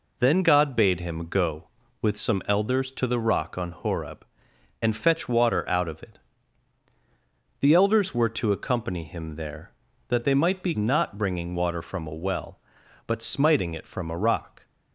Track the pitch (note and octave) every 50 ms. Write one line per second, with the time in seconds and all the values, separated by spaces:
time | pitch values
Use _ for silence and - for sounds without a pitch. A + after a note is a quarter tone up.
0 | _ _ _ _ B2 C3 D#3+ F#3 F3+ E3 D3 D3 D3+ C#3+ B2+ A#2 G#2 F#2+ F2+ E2+
1 | F2 E2+ D#2+ D#2+ E2 E2 - G2 F2+ E2 D2+ D#2 - _ _ _ _ _ _ _
2 | - G#2+ G2+ - - - G#2 F#2+ - - G#2 G#2 G#2+ G#2+ B2+ C3 C3 - - -
3 | B2+ A#2 B2 A#2+ A2+ A2+ G2 E2 D#2 - - F#2 F2+ F2 F2 - - A2 G2 E2+
4 | D#2 D2 D#2 - - _ _ _ _ _ _ _ _ _ _ _ - A2+ A2 -
5 | - E3 D#3+ - - - A#2+ A#2 A#2+ A#2 G2+ F2 - - F2+ F2+ F2 E2+ D#2 -
6 | - - - - _ _ _ _ _ _ _ _ _ _ _ _ _ _ _ _
7 | _ _ _ _ _ _ _ _ _ _ _ _ - C#3+ D#3 F3 G3 G3 G#3 A3
8 | F#3+ - - A#2+ A#2 A2+ - - - G#2+ G2+ G2 - - B2+ A#2 - G2 F#2 E2+
9 | E2 D#2 - E2+ D#2+ D#2+ D#2 D2+ D#2 D2+ D2 D#2 F#2+ - _ _ _ _ _ _
10 | _ _ B2+ A#2+ - C#3+ C#3 C#3 D#3 F#3 F#3+ F#3 - F#3 D3+ G#2+ G#2 A2+ C3+ D#3+
11 | E3+ - - G2+ G#2 F#2+ F#2 F2 E2+ F2 F2 F2 F2 F2 E2+ E2+ D#2+ - - F2
12 | D#2+ D#2 D#2+ E2 F2 F#2+ F#2 E2 - - - _ _ _ _ _ _ _ - -
13 | _ - A#2 A2 - - - - C#3+ D#3+ D#3+ A#2+ F#2 E2+ E2 D#2 - - - F#2+
14 | E2+ D#2+ E2 E2+ G2+ A2+ A2 E2+ - - _ - _ _ _ _ _ _